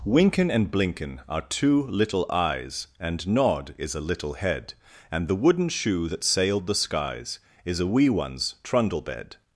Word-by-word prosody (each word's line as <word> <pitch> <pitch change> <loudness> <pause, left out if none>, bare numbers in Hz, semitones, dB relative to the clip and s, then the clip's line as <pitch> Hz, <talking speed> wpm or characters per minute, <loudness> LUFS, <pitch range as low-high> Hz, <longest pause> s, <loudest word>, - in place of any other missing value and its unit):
Wynken 185 +1 +5
and 110 -4 +1
Blynken 85 -9 -2
are 80 +1 -3
two 145 - +2
little 105 -6 0
eyes, 70 -7 -1
And 85 +1 -5
Nod 105 - +2
is - - -5
a 75 - -6
little 75 -2 -4
head, - - -3 0.4
And 80 +1 -2
the 95 - +1
wooden 175 - +4
shoe 100 - -1
that - - -7
sailed 95 0 +3
the 105 - -1
skies 100 -10 -2 0.3
Is 90 0 -3
a 90 - +1
wee 130 +9 +5
one's 65 - -2
trundle - - +1
bed. - - -10
95 Hz, 170 wpm, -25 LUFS, 80-115 Hz, 0.4 s, Wynken